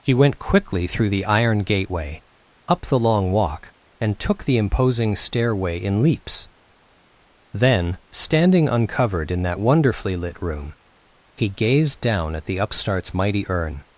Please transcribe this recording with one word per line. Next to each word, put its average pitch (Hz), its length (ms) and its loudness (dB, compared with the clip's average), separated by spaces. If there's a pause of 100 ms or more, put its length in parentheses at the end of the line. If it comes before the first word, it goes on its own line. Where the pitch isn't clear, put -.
He 139 120 0
went 135 260 4
quickly 95 480 0
through 107 220 0
the 98 160 0
iron 107 340 2
gateway, 90 640 -4 (440)
up - 200 -2
the 135 120 2
long 107 320 2
walk 92 420 -2 (260)
and 107 180 0
took - 280 -2
the 131 120 2
imposing 113 580 2
stairway 98 600 -2
in 101 240 0
leaps. - 480 -2 (1040)
Then, 101 460 0 (100)
standing 170 580 2
uncovered 107 600 0
in 90 140 0
that 90 160 -2
wonderfully 117 580 2
lit 87 260 -8
room, 76 340 -6 (600)
he 110 140 0
gazed 135 500 0
down 85 360 -2
at 80 100 -8
the 92 140 -4
upstart's 98 540 -2
mighty 98 360 0
urn. 80 340 -4 (140)